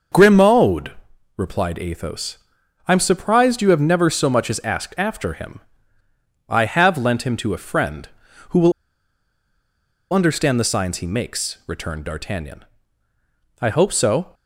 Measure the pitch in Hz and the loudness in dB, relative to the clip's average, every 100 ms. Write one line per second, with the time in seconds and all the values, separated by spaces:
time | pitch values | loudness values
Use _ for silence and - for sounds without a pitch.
0 | _ - 208 196 202 240 131 76 - - | _ 6 8 8 6 6 4 0 -8 -18
1 | _ - _ - 92 - 87 85 87 80 | _ -20 _ -8 -6 -4 -4 -4 -8 -8
2 | 80 - - - _ _ _ _ - 180 | -10 -10 -12 -14 _ _ _ _ 0 0
3 | - 180 - 226 254 240 202 165 151 175 | 2 -2 2 2 2 2 2 2 2 2
4 | 170 - 143 123 - 110 113 87 - - | 0 0 0 0 -2 -6 -4 -6 -6 -6
5 | 208 - 87 78 - - _ _ _ _ | -6 -6 -10 -8 -14 -16 _ _ _ _
6 | _ _ _ _ _ 113 110 165 180 160 | _ _ _ _ _ -2 0 2 2 2
7 | 120 120 131 113 110 87 - 160 90 73 | -2 -2 -4 -4 -4 -6 -4 -4 -4 -8
8 | - _ _ - - 180 170 - _ _ | -18 _ _ -20 -2 2 2 2 _ _
9 | _ _ _ _ _ _ _ _ _ _ | _ _ _ _ _ _ _ _ _ _
10 | _ 190 170 - 147 123 110 110 90 87 | _ 0 0 0 0 0 -2 -2 -4 -6
11 | 87 87 - - - - - 85 - 78 | -6 -6 -6 -10 -10 -12 -12 -10 -8 -10
12 | 76 78 - 98 73 - _ _ _ _ | -10 -12 -8 -10 -10 -16 _ _ _ _
13 | _ _ _ _ _ _ 117 139 196 - | _ _ _ _ _ _ -4 0 0 0
14 | 110 123 180 _ | 0 -2 -6 _